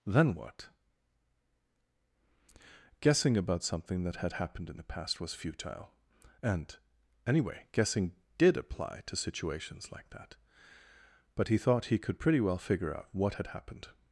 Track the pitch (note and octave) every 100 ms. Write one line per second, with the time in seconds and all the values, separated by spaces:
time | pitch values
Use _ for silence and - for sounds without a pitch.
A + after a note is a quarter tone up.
0 | - G#2+ D#3+ E2+ A1+ - - _ _ _
1 | _ _ _ _ _ _ _ _ _ _
2 | _ _ _ _ _ - - - - _
3 | D3 D3 C#3+ A2 F2+ F2 - E2 - F#2
4 | F2+ - F2 - F2 - E2 E2 - F2+
5 | D#2+ - E2+ - E2 D#2 - - F2 _
6 | _ _ - _ - F2+ D2 - _ _
7 | _ _ - D#3 G2+ - - - G#2+ A2
8 | F#2 - _ - F3 - - - E2+ -
9 | - - - - E2+ D2+ - - - -
10 | - - - - _ _ - - - -
11 | - _ _ - G2+ A2 - A#2+ - A2
12 | - G2+ D#3 D#3 G2+ F2+ - F#2+ E2+ D2
13 | - F#2 G2 - - - - - - _
14 | _